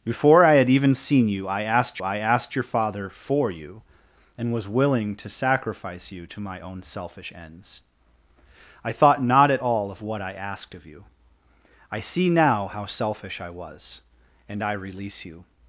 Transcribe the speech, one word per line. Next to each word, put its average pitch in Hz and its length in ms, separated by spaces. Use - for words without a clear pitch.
Before 147 400
I 156 120
had 131 140
even 135 260
seen 127 340
you, 95 180
I 98 140
asked 113 400
I 98 140
asked 110 380
your 127 80
father 104 480
for 139 400
you, 85 320
and 117 140
was 107 160
willing 117 480
to 104 120
sacrifice 104 840
you 87 160
to - 140
my 92 200
own 92 220
selfish 92 520
ends. 82 480
I 117 100
thought 143 300
not 135 280
at 131 100
all 113 320
of 92 100
what 107 200
I 95 100
asked 98 420
of 82 120
you! 78 180
I 107 80
see 180 300
now 131 440
how 104 120
selfish 107 560
I 87 80
was, 85 520
and 104 160
I 104 100
release 98 520
you. 85 180